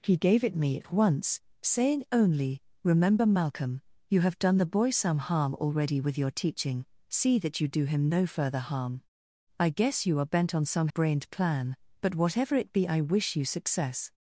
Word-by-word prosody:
He 190 -3 +3
gave 200 +9 +4
it 225 -7 0
me 145 -4 0
at 170 - -14
once, 180 -7 +2 0.2
saying 270 +2 +2
only: 150 - +2 0.2
"'Remember, 185 +6 +4
Malcolm, 145 -9 0 0.3
you 190 -3 +4
have 185 0 0
done 190 -1 +4
the 185 - +3
boy 205 +9 +1
some 185 - +1
harm 145 -2 -1
already 150 -2 -1
with 145 +1 -3
your 135 -2 -1
teaching, 135 -5 -3 0.2
see 255 0 +3
that 160 -7 -3
you 150 - +2
do 145 +1 -1
him 145 0 0
no 180 +3 +2
further 140 -6 -3
harm. 130 -1 -6 0.6
I 170 -1 +3
guess 215 - 0
you 165 -4 +2
are 145 - 0
bent 175 +3 0
on 155 -2 +1
some 160 +2 0
brained 150 -2 -1
plan, 140 -8 -2 0.2
but 190 -3 -1
whatever 205 - 0
it 225 -5 -1
be 190 -3 +1
I 160 0 +1
wish 180 +4 0
you 140 - -1
success.'" 145 -3 -2
165 Hz, 195 wpm, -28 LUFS, 145-190 Hz, 0.6 s, gave